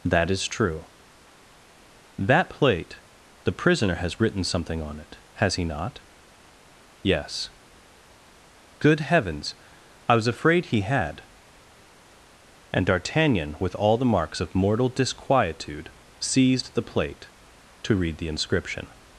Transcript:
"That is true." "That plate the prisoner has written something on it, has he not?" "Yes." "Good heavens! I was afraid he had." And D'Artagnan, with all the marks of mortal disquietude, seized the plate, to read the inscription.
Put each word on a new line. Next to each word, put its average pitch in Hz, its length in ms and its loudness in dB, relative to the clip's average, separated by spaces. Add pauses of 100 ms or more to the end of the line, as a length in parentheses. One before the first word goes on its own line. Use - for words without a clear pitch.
"That 87 280 2
is 95 160 -2
true." 82 400 -2 (1300)
"That 131 340 2
plate - 500 0 (440)
the - 80 0
prisoner 107 440 2
has 85 240 -6
written 98 240 0
something 82 380 -4
on 76 180 -10
it, - 180 -20 (180)
has 98 200 2
he 90 100 -4
not?" 82 360 -6 (1000)
"Yes." 82 460 0 (1300)
"Good 151 220 4
heavens! 127 540 -2 (540)
I 120 60 6
was 113 120 2
afraid 165 400 2
he 110 140 0
had." 95 420 -2 (1500)
And 92 120 0
D'Artagnan, 92 720 0
with 92 160 -2
all 107 220 2
the 131 80 -2
marks 92 360 0
of 85 140 -6
mortal 107 340 2
disquietude, 98 1000 -2 (280)
seized 131 560 2
the 120 80 0
plate, - 460 -4 (540)
to 113 120 0
read 82 220 0
the 82 120 -8
inscription. - 600 -6 (300)